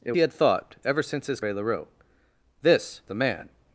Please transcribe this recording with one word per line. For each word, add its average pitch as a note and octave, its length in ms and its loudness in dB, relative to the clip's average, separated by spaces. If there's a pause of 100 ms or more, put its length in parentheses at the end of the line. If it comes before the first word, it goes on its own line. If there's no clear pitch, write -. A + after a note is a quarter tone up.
It A#2+ 100 -6
he E3+ 60 2
had D#3+ 140 2
thought, - 520 0
ever C#3+ 180 0
since C#3+ 220 -6
his B2+ 180 -6
Leroux. G#2 440 -4 (760)
This - 440 2
the F#2+ 80 -10
man. A2 360 -4 (240)